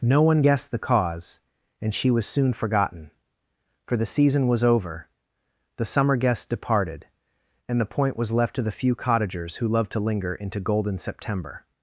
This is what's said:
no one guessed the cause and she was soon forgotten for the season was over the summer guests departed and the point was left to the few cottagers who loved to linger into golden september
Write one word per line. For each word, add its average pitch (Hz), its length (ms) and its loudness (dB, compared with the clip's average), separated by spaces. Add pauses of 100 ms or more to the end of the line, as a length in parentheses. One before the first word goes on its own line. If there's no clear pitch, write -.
no 135 200 4
one 160 180 4
guessed 143 320 2
the 117 80 -4
cause 90 600 -2 (400)
and 110 120 -2
she - 160 0
was 117 160 2
soon 131 280 0
forgotten 98 580 -2 (760)
for 123 120 -2
the 110 80 0
season 143 420 2
was 120 160 2
over 92 460 0 (680)
the 117 100 -4
summer 139 300 2
guests 123 300 0
departed 98 640 -2 (600)
and 120 140 -2
the 110 40 0
point 139 320 -2
was 113 140 -2
left 117 240 0
to 123 80 -2
the 107 80 -2
few 127 240 0
cottagers 95 600 -2
who 117 100 -2
loved 110 240 0
to 113 80 -4
linger 104 360 -2
into 101 260 -6
golden 101 380 -2
september 78 680 -8 (180)